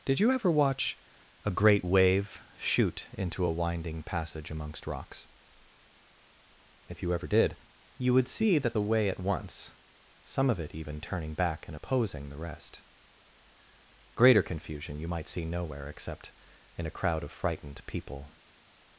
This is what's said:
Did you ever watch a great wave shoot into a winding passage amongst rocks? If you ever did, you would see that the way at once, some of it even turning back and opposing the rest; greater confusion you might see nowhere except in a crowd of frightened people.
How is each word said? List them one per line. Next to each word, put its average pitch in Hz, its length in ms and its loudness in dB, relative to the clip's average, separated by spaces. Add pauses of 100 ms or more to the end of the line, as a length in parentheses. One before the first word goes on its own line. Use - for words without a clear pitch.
Did 135 160 0
you 220 120 4
ever 254 180 2
watch 143 480 2 (480)
a - 60 2
great 101 340 6
wave 95 560 4 (160)
shoot - 560 0
into 92 320 -2
a 85 80 2
winding 82 500 -2
passage 80 480 -6
amongst 78 360 -6
rocks? - 420 -8 (1600)
If - 140 -8
you 87 100 0
ever 85 160 -2
did, 92 300 4 (400)
you 123 160 2
would 127 140 4
see 208 320 2
that 131 160 -2
the 107 80 2
way 107 280 2
at - 100 -2
once, 92 520 -4 (520)
some 135 280 0
of 90 80 0
it 78 160 -6
even 76 260 -6
turning 80 320 -4
back 82 340 -2
and 82 80 -10
opposing 78 560 -2
the 71 100 -10
rest; 80 420 -8 (1400)
greater 117 260 8
confusion 76 560 -6
you 82 80 -6
might 85 220 -2
see 85 160 -2
nowhere 82 420 -4
except - 460 -10 (440)
in 82 100 -4
a - 100 -6
crowd 80 260 0
of 73 80 -8
frightened 78 560 -4
people. 69 440 -6 (680)